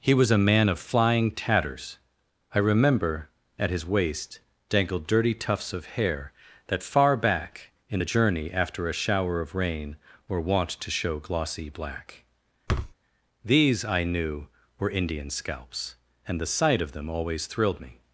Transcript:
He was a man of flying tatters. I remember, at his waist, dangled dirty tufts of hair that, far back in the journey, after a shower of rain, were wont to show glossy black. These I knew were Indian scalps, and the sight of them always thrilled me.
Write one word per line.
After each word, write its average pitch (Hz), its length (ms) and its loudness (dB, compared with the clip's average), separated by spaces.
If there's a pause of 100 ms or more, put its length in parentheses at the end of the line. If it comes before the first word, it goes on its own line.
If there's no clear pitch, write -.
He 135 140 4
was 127 160 6
a 101 160 6
man 107 200 6
of 90 120 0
flying 117 500 2
tatters. 80 680 -2 (560)
I 104 40 6
remember, 101 720 2 (300)
at 101 100 0
his 85 160 -4
waist, 87 540 -2 (280)
dangled 92 380 0
dirty 113 300 2
tufts - 380 -4
of 90 120 -8
hair 78 480 -4 (340)
that, 92 140 -2
far 143 340 4
back 104 540 -2 (180)
in 98 120 -4
the 90 80 0
journey, 87 500 2
after 90 340 -2
a 85 120 -4
shower 92 420 0
of 82 140 -8
rain, 80 420 -4 (320)
were 90 120 -2
wont 87 280 2
to - 220 -10
show 80 280 -2
glossy 80 520 -4
black. - 540 -10 (1200)
These 127 400 4
I 90 200 0
knew 80 440 -2 (300)
were 101 100 0
Indian 80 400 -2
scalps, - 680 -10 (300)
and 87 140 -2
the 80 60 -4
sight 143 340 2
of 71 120 -4
them 76 180 -8
always 82 340 -4
thrilled 92 380 0
me. 62 200 -18 (140)